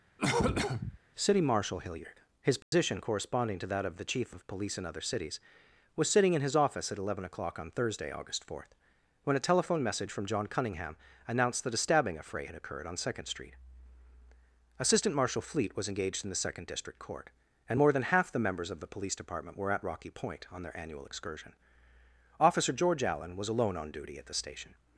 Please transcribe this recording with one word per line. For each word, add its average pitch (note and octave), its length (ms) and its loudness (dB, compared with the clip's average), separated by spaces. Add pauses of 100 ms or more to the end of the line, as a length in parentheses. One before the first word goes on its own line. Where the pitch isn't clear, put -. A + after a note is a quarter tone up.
(1160)
City G3+ 220 4
Marshal A2 400 2
Hilliard, E2 400 -10 (220)
his C3+ 160 4
position - 420 2
corresponding A2 600 0
to - 80 -6
that G2 180 0
of F2+ 100 -4
the G2 80 -10
Chief A#2+ 300 -4
of F#2 160 -18
Police G2+ 280 -4
in F#2+ 80 -6
other E2 140 -8
cities, E2 400 -4 (560)
was D#3 140 2
sitting G3 240 6
in D3+ 80 2
his C#3 160 2
office C3+ 340 2
at G2 60 -4
eleven G2 260 -2
o'clock F2+ 340 -6
on D#2+ 140 -8
Thursday, G#2 400 -2
August - 320 -8
fourth, - 320 -12 (480)
when C#3 140 2
a C3+ 100 0
telephone F3 340 4
message G2+ 300 -2
from G#2+ 140 -4
John G#2 220 0
Cunningham F2 500 -4 (280)
announced B2 380 2
that A#2+ 100 -2
a A2 40 0
stabbing B2+ 400 4
affray D2 300 -8
had E2 80 -12
occurred D2 300 -10
on F2 120 -6
Second - 300 -6
street. - 280 -10 (1200)
Assistant F#3 380 4
Marshal B2+ 260 2
Fleet A2 360 0
was G2+ 100 -2
engaged F#2+ 380 -2
in G2 60 -4
the F2+ 40 -6
Second - 320 -4
District - 320 -10
Court, - 320 -10 (380)
and B2 100 2
more D3 140 8
than C3+ 100 2
half F3+ 300 2
the - 80 0
members F#2+ 320 0
of D#2+ 80 -8
the - 80 -10
police G2 260 -6
department E2+ 420 -8
were G2 140 -2
at G2+ 140 0
Rocky E2 260 -6
Point - 420 -8
on F2+ 120 -10
their E2 120 -10
annual D#2+ 300 -10
excursion. - 480 -10 (840)
Officer D#3 320 6
George D#3+ 320 2
Allen F2 320 0
was G2+ 120 -4
alone A2 300 2
on D2+ 140 -6
duty C#2+ 260 -10
at C2+ 80 -16
the - 80 -12
station. - 400 -8 (240)